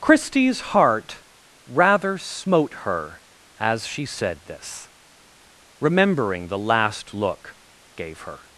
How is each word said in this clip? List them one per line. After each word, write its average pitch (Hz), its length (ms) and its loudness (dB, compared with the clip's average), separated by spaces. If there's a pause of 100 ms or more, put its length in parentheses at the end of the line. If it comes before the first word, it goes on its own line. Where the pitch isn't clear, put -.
Christie's 269 600 2
heart 127 600 2 (440)
rather 190 500 2
smote 165 560 0
her 82 480 -6 (380)
as 113 260 -2
she - 180 -8
said 92 440 -6
this, - 420 -16 (920)
remembering 139 680 2
the 98 100 -4
last 107 560 0
look 101 420 -4 (400)
gave 80 280 -12
her. 76 180 -14 (160)